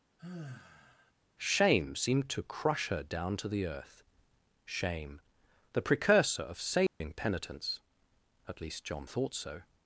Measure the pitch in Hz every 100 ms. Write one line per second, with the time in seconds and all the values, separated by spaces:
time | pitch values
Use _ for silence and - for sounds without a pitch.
0 | _ _ 175 175 147 117 - - - _
1 | _ _ _ _ - - 202 113 69 69
2 | - 135 135 - - - - - - 82
3 | 71 82 87 101 104 101 90 69 - -
4 | _ _ _ _ _ _ - - 92 82
5 | 73 71 _ _ _ _ _ 123 - 143
6 | - 208 - - 82 - - 180 190 _
7 | 76 - 113 90 - 73 - - _ _
8 | _ _ _ _ - - 80 - - 73
9 | 69 123 135 - - 80 - _